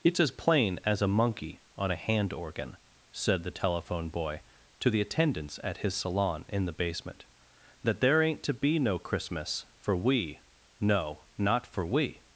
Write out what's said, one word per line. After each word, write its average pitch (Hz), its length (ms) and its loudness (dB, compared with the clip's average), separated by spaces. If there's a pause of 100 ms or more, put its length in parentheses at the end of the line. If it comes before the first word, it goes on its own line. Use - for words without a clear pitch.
"It's 175 160 4
as 151 120 4
plain 117 520 2
as 107 200 2
a 98 40 4
monkey 110 540 0 (160)
on 98 140 0
a 82 100 -2
hand 104 320 0
organ," - 440 -8 (340)
said 92 320 0
the 90 80 -4
Telephone 87 580 -2
Boy 78 320 -4 (380)
to - 100 2
the 107 100 2
attendants 104 640 -2
at - 220 -6
his 95 80 0
salon 90 560 0
in 98 160 0
the 87 80 -4
basement, - 520 -6 (580)
"that 107 180 0
there 147 220 4
ain't 160 180 0
to 143 120 -2
be 147 260 2
no 110 180 2
Christmas - 680 -4 (100)
for - 180 0
we 95 440 0 (400)
no, 92 460 0 (120)
not 107 300 2
for 90 180 -2
we!" 110 380 -2 (120)